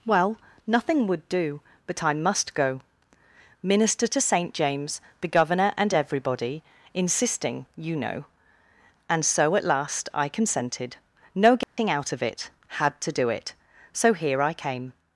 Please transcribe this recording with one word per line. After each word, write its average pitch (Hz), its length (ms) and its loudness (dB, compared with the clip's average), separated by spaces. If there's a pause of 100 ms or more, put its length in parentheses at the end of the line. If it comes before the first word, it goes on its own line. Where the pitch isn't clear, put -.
Well, 214 320 4 (280)
nothing 240 420 2
would 180 220 -2
do 156 320 -2 (240)
but - 180 -6
I 156 100 2
must 165 420 -2
go 131 260 0 (800)
Minister 208 460 2
to 269 140 0
Saint 175 340 0
James, 143 440 -2 (220)
the 175 60 -4
Governor 175 500 2
and 202 160 0
everybody 139 720 -2 (320)
insisting, 175 720 -2 (100)
you 160 180 -6
know, 131 300 -6 (840)
and 165 160 0
so 156 320 2
at - 100 0
last 147 460 -2
I 147 160 -2
consented, 127 680 -4 (400)
no 220 200 6
getting 226 360 -4
out 143 200 -2
of 131 120 -4
it, - 260 -6 (300)
had 147 220 0
to 170 100 -4
do 127 180 0
it, - 240 -6 (400)
so 233 200 4
here 151 280 0
I 151 140 0
came. 127 380 -6 (220)